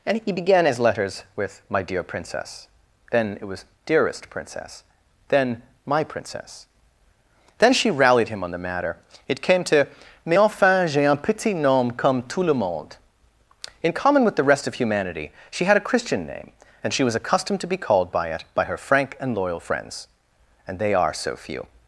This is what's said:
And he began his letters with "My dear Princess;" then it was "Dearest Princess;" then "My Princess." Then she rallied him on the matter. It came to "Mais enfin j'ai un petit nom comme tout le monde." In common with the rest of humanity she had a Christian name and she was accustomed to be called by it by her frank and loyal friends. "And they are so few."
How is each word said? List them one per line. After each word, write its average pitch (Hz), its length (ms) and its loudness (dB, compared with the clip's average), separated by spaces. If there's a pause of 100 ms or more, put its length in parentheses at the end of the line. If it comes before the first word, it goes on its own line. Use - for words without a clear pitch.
And 220 180 0
he 208 80 -2
began 180 340 4
his 123 140 2
letters 107 440 0 (120)
with - 340 -6
"My 101 140 0
dear 90 180 -4
Princess;" - 680 -10 (420)
then 110 280 0
it - 60 -14
was 95 200 -12 (200)
"Dearest 139 460 0
Princess;" - 520 -12 (460)
then 127 320 0 (240)
"My 147 180 -2
Princess." - 640 -12 (920)
Then 240 120 6
she 254 200 2
rallied 127 380 6
him 104 140 -6
on 87 60 -6
the 87 80 -6
matter. 90 400 -6 (300)
It - 160 -4
came 185 220 4
to 143 200 4 (400)
"Mais 170 140 4
enfin 190 500 4
j'ai 143 180 2
un 143 120 4
petit 214 360 -2
nom 135 380 2
comme 127 320 0
tout 180 220 -4
le 160 80 2
monde." 90 420 -4 (880)
In 165 80 2
common 277 320 4
with 208 140 2
the 151 60 2
rest 135 240 4
of 120 80 -6
humanity 92 580 -4 (180)
she - 140 -4
had 202 100 6
a 202 140 0
Christian 104 360 -2
name - 260 -14 (300)
and 107 120 -2
she 139 100 0
was 117 120 2
accustomed 180 440 0
to 190 80 -8
be 180 100 -2
called 92 320 0
by 85 200 -4
it 80 160 -8 (100)
by - 80 0
her 90 140 -4
frank 135 420 0
and 127 160 -4
loyal 90 240 -4
friends. - 480 -8 (580)
"And 95 140 -10
they 104 140 0
are 85 200 2
so - 220 -8
few." - 320 -12 (200)